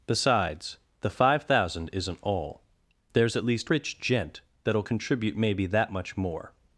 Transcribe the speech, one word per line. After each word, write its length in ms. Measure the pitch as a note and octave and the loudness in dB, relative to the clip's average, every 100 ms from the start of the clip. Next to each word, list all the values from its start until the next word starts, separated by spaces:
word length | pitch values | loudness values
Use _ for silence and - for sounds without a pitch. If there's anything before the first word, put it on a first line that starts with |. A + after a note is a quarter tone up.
| - | -2
Besides, 680 | A2+ C#3 A2+ E2+ D#2 - - _ _ | 0 4 4 2 -4 -12 -16 _ _
the 80 | - | -6
five 340 | - B2+ D3 | 2 4 4
thousand 460 | - B2+ F2+ F2 E2 | 4 2 2 -4 -6
isn't 260 | G2 F#2 E2 | -4 -6 -6
all. 400 | G2+ F#2+ D2 - _ _ _ _ _ | -2 -2 -4 -12 _ _ _ _ _
There's 220 | B2 A#2 | 2 2
at 100 | A#2 | 2
least 240 | A#2 A#2 - | 0 -2 0
rich 320 | D#3 - - | -2 -2 -8
gent 420 | - B2 D2+ - _ _ | -2 -2 -2 -10 _ _
that'll 180 | - G#2+ | -2 -2
contribute 560 | G2+ A2+ - C3 A2 G#2 | 0 -4 -2 0 0 0
maybe 300 | A2 G2 F#2 | 0 0 2
that 240 | G#2+ G#2+ | 0 0
much 260 | F#2+ F2 - | -4 -6 -4
more. 360 | F#2 D#2 - _ _ | -4 -4 -12 _ _